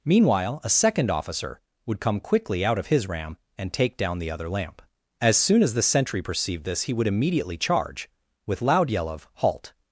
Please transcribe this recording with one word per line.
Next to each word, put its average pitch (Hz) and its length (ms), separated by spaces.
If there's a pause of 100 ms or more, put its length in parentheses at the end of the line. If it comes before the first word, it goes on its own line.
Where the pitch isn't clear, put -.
Meanwhile 143 600
a - 60
second 190 420
officer 76 480 (260)
would 110 140
come 104 200
quickly 101 460
out 110 140
of 90 80
his 123 200
ram 82 320 (200)
and 98 160
take - 240
down 90 220
the 82 120
other 82 180
lamp. 92 320 (400)
As 113 160
soon 226 240
as 135 120
the 113 100
sentry 135 380
perceived 85 440
this 90 200
he 131 100
would 113 140
immediately 104 500
charge, 82 520 (360)
with 101 160
loud 147 280
yell 87 200
of 78 260
"Halt! - 380 (180)